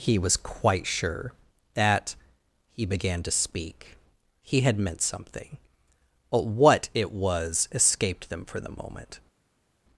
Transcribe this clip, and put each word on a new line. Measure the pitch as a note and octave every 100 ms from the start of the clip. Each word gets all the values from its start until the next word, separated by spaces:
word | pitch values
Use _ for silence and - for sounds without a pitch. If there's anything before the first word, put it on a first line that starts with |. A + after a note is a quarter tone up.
He | - G#2+
was | F2
quite | - - - A2 F#2+ -
sure | - E2+ - B2 - _ _ _
that | - G#2+ G#2 - - _ _ _ _ _
he | - G2+
began | F#2+ F#2+ F2
to | E2
speak | - - F2 D#2+ - - - _ _ _ _
he | - C3+
had | C3 G#2
meant | F#2+ E2
something, | - - - - - - _ _ _ _ _ _ _
but | A#2+
what | A2+ A2 D3 A2 -
it | A#2 G2
was | G2+ F#2+ E2+ E2 E2 -
escaped | - - - G2+ F2+ -
them | E2+
for | - -
the | -
moment. | - - - - - _ _ _ _ _ _ _